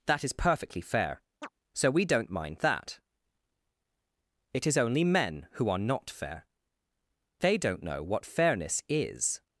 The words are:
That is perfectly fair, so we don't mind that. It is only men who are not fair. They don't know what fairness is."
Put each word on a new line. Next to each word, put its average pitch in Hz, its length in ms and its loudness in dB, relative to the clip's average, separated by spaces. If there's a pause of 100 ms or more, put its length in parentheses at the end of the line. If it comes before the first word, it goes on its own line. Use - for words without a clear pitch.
That 147 160 2
is 135 100 -4
perfectly - 480 0
fair, 85 400 -2 (540)
so 135 160 4
we 175 140 4
don't 123 260 0
mind 80 300 -6
that. - 380 -2 (1500)
It - 140 -2
is 147 100 2
only 131 280 4
men 120 480 0
who 113 160 0
are 92 100 2
not 113 300 -2
fair. - 380 -10 (920)
They 196 180 2
don't 98 240 -2
know 73 200 -4
what 95 220 -2
fairness 139 640 0
is." - 520 -2 (200)